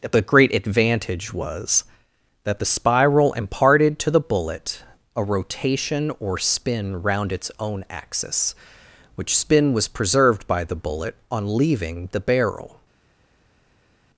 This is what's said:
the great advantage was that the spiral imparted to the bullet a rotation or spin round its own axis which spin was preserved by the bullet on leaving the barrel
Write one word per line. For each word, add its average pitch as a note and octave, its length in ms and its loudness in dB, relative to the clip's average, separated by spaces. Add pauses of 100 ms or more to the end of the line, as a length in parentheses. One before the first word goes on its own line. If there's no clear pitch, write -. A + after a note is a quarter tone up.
the A2+ 120 4
great C3+ 320 6
advantage A2 800 0
was - 500 -4 (600)
that G#2 160 -2
the A2 60 -2
spiral C#3 680 2
imparted D3 680 2
to - 120 -2
the D#3+ 80 4
bullet E2+ 640 -4 (340)
a A2+ 80 -2
rotation C3+ 960 -4
or F#2+ 180 -4
spin G2 640 -4
round G2+ 300 0
its - 280 -8
own G#2 300 -6
axis - 640 -8 (600)
which - 200 -4
spin D3 380 4
was G#2+ 140 0
preserved A#2 600 2
by F2 160 0
the F2 120 -6
bullet E2 400 -6 (140)
on G#2+ 280 -2
leaving F#2 540 -2
the G2+ 80 -4
barrel G#2+ 600 -2 (1400)